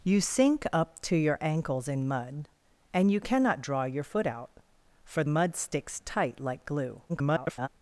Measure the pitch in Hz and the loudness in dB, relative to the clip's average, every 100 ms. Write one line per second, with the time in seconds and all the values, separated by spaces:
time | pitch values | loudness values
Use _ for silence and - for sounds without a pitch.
0 | 185 202 - - 269 294 - 165 165 - | 4 2 2 4 4 4 0 0 -2 -6
1 | - 170 151 143 160 156 151 131 123 135 | 0 2 2 0 0 -2 -2 -4 -2 -2
2 | 135 135 123 143 147 _ _ _ _ 185 | -2 -2 -4 -10 -12 _ _ _ _ 4
3 | 196 202 - 262 254 143 131 135 131 135 | 4 4 2 2 4 0 -2 -2 0 -4
4 | 143 214 208 117 127 - _ _ _ _ | -2 -2 -2 -4 -12 -18 _ _ _ _
5 | - - 147 156 180 - - - - - | -6 -2 0 2 0 -2 -4 -6 -6 -14
6 | - 220 147 - 131 127 - 147 127 117 | -6 -2 -2 -2 -6 -6 -4 -4 -4 -8
7 | - 165 143 160 131 - 247 _ | -8 -2 0 0 -2 -6 -8 _